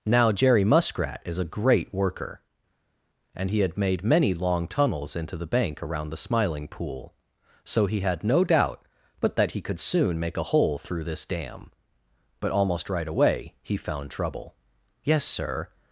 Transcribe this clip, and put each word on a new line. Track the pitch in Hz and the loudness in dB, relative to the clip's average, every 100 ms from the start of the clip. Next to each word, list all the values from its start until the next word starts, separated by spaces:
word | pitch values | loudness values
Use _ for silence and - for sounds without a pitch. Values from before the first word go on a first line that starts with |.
Now | - 120 117 | 2 4 4
Jerry | 104 131 117 | 4 4 6
Muskrat | 98 151 175 - 71 - | 6 4 2 -2 -4 -4
is | - 85 | -6 -4
a | |
great | 85 - 117 110 - | -4 0 2 2 2
worker, | 95 95 - - - _ _ _ _ _ _ _ _ _ | -2 -2 -2 -10 -10 _ _ _ _ _ _ _ _ _
and | - 95 | -4 0
he | 104 | 2
had | 95 92 | 0 2
made | 98 92 | 0 2
many | 101 160 127 | 2 4 2
long | 87 90 87 82 | 2 0 0 0
tunnels | - 143 78 76 85 | 0 0 0 -4 -6
into | 80 82 | -6 -6
the | 85 | -2
bank | 123 92 76 | 0 -2 -4
around | 78 78 78 | -6 -4 -4
the | 78 | -6
Smiling | - 113 98 76 73 | -2 0 0 -2 -8
Pool, | - 82 65 - _ _ _ _ _ - | -8 -6 -6 -10 _ _ _ _ _ -2
so | - 98 | 0 2
he | 104 | 0
had | 95 87 | 0 0
no | 104 143 180 | 2 2 4
doubt | 156 71 60 _ _ _ _ | 2 2 -2 _ _ _ _
but | 110 - | -2 2
that | 98 | 0
he | 107 | -2
could | - 90 | -6 -4
soon | - 175 110 82 | 0 2 2 0
make | 82 82 | -2 -4
a | |
hole | 80 156 90 71 | 0 2 4 0
through | - 85 | -4 -4
this | 80 78 - | -2 -4 -4
dam. | 87 67 53 - _ _ _ _ _ _ _ | -4 -6 -10 -16 _ _ _ _ _ _ _
But | 104 | 0
almost | 101 95 87 - | 2 2 0 -2
right | 90 80 | -4 -2
away | 90 139 65 78 _ | 2 2 2 -6 _
he | - 101 | -6 -6
found | - 73 71 | -4 -6 -6
trouble. | - 85 58 55 _ _ _ _ _ | -4 -4 -4 -12 _ _ _ _ _
Yes, | 143 156 - | 0 0 0
Sir | - 73 67 85 _ _ | -2 -4 -4 -8 _ _